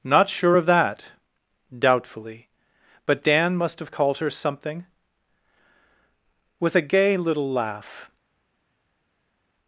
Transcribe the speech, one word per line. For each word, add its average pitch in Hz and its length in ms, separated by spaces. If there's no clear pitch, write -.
"Not 156 260
sure 175 280
of 170 100
that!" 160 460
Doubtfully. 117 680
"But 143 160
Dan 165 360
must 170 220
have 151 120
called 139 300
her 156 120
something?" 151 580
With 170 160
a 170 60
gay 196 340
little 156 340
laugh. 110 640